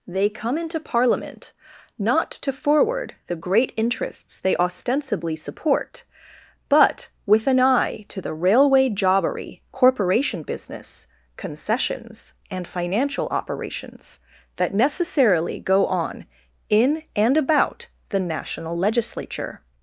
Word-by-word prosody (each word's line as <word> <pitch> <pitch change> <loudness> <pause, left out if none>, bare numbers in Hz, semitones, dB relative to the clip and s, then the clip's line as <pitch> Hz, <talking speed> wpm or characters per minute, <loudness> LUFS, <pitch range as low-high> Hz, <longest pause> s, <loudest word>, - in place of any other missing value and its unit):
They 190 +3 0
come 235 +5 -4
into 330 0 -3
parliament 245 -5 -1 0.5
not - - +1
to 275 - -2
forward 305 - 0
the 175 - -3
great 190 +9 +1
interests 240 - 0
they 190 - +1
ostensibly 180 - 0
support, 305 - -2 0.7
but 295 +1 +4 0.2
with 215 +2 +4
an 260 -1 +3
eye 255 -4 +2
to 190 - -4
the - - -5
railway 265 - +4
jobbery, 195 -2 -1
corporation 250 - +2
business, - - -2 0.3
concessions 220 - 0 0.2
and 185 -3 -6
financial 200 +11 -2
operations - - -4 0.4
that - - -1
necessarily 250 - +4
go 190 +1 +2
on 180 -3 -3 0.4
in 265 +9 +2
and 230 +8 +3
about 305 0 +1 0.2
the 195 - 0
national 165 -1 -5
legislature. 215 +6 -2
225 Hz, 110 wpm, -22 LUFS, 185-270 Hz, 0.7 s, but